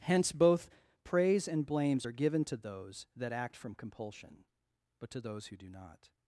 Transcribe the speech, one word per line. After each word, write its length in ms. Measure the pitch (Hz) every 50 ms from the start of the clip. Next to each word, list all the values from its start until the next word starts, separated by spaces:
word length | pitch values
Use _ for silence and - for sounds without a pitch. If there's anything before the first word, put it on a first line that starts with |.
Hence, 300 | - - 180 185 180 -
both 360 | - 147 170 170 175 170 - - - _ _ _ _ _ _
praise 440 | - - 175 180 185 196 202 -
and 160 | 175 165 156 143
blames 440 | 143 147 147 143 143 139 131 -
are 80 | 120 117
given 320 | 117 143 151 151 160 147
to 100 | - 139
those 520 | 117 104 107 98 95 95 95 - - - _ _
that 160 | 120 123 120 117
act 240 | 120 123 117 -
from 180 | - - 117 101
compulsion, 720 | - - 107 - - 110 107 101 - - 78 76 - _ _ _ _ _ _ _ _ _ _ _ _
but 100 | 117 -
to 80 | - 135
those 280 | 113 113 107 107 -
who 100 | - 104
do 120 | 90 98 92
not. 420 | 92 95 95 82 82 _ _ _ _ _ _